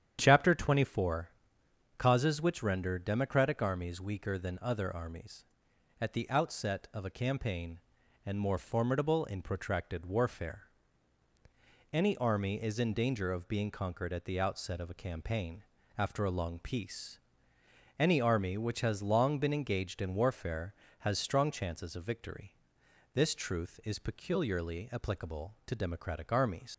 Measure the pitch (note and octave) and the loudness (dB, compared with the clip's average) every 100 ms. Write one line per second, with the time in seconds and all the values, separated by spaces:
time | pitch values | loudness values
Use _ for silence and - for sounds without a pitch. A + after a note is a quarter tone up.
0 | _ - C#3 C#3+ F3+ E3+ - C#3+ C3 - | _ 4 8 8 8 4 4 4 2 2
1 | F2+ E2 E2 _ _ _ _ _ _ - | 0 -2 -6 _ _ _ _ _ _ 2
2 | B2+ B2 D3+ D3 E3+ - A2 F#2 F#2 F#2 | 4 6 4 2 0 0 0 0 0 -2
3 | F#2 A2 C3+ C#3 C3+ D3 G2+ F2+ F2 F2 | 0 -2 2 2 2 2 0 0 -4 -6
4 | F#2+ G#2 G#2 F#2+ F#2 F2+ B2 A2 F#2 F2 | -6 -4 -4 -4 -4 -4 -4 -2 -2 -4
5 | E2 E2 - - _ _ _ _ _ _ | -8 -10 -14 -20 _ _ _ _ _ _
6 | A2+ A#2 - C3+ E3 - G#2+ G2 - A2 | -4 -2 0 0 0 -2 -2 -2 -6 -8
7 | F#2 - B2 C#3 A#2+ F2 E2+ E2+ _ _ | -8 -4 -2 -2 -2 -4 -6 -12 _ _
8 | _ _ - G2+ G2+ F#2 - A#2 A#2 C3+ | _ _ -6 -2 0 0 0 0 2 2
9 | D3 D#3+ - F#2+ - F#2+ - F#2 - F2 | 2 0 0 -6 -4 -6 -2 -2 -2 -8
10 | E2+ G#2 B2 - E2 - - _ _ _ | -2 0 0 -2 -8 -8 -18 _ _ _
11 | _ _ _ _ _ _ _ _ _ D3+ | _ _ _ _ _ _ _ _ _ 2
12 | G3+ - A#2+ G#2 G2 G#2 A2 G#2+ A#2 G#2+ | 2 2 2 2 2 0 -2 0 0 2
13 | B2 A#2 F2+ F2+ - G#2 G#2 - F#2+ E2+ | 0 0 0 -2 -2 -2 -2 -2 -4 -4
14 | F2 F2 - F#2 F#2+ - - E2+ E2+ F2 | -4 -4 -2 0 0 -2 -6 -6 -6 -8
15 | - E2 - A2+ E2 E2+ - _ _ - | -6 -6 -2 -2 -4 -10 -18 _ _ -4
16 | G2+ - G2+ F2+ E2+ E2+ - B2 F#2+ - | -4 0 0 0 -2 -4 -6 -6 -6 -10
17 | - - _ _ _ _ _ - - - | -12 -16 _ _ _ _ _ -20 -20 2
18 | D#3+ D#3+ A#2 A2 F#2+ G2 A#2 A#2 A#2 G#2 | 4 6 6 4 2 0 -2 0 0 0
19 | G2+ A2 C3+ C#3+ D3 D3 B2 G2 F#2 - | 4 6 6 2 0 0 0 0 0 -4
20 | F#2+ F#2+ B2+ - E2+ D#2+ F2+ - - _ | -2 2 2 0 -4 -4 -6 -12 -20 _
21 | G#2 G2 - C#3 D3 - F#2 D#2 F2 F2+ | -2 0 2 2 2 0 -4 -4 -8 -8
22 | F2+ - - - - _ _ _ _ _ | -6 -6 -8 -12 -14 _ _ _ _ _
23 | _ B2 D#3 - - F2 E2+ - G#2+ G2+ | _ 0 2 0 -2 -2 -2 -8 -6 -4
24 | - - - F3+ C3 F2+ E2+ E2+ A2+ A#2+ | -6 -8 -4 -2 0 0 -2 -6 -6 -6
25 | - G2 F2 D#2 E2+ - - A#2 F#2 E2 | -4 -4 -4 -8 -8 -12 -10 -4 -2 -4
26 | - D#2 D#2+ A#2+ B2+ F2+ B2 | -6 -8 0 2 2 -2 -10